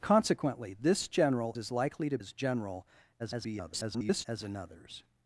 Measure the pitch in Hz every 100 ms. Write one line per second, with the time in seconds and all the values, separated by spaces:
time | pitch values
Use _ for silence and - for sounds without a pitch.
0 | - 214 - 175 147 120 107 98 143 196
1 | - - 147 123 113 117 107 120 139 -
2 | 151 135 98 - 135 123 104 92 - _
3 | _ _ 113 120 110 104 85 - 113 110
4 | 208 190 - 110 104 101 87 90 - -
5 | _ _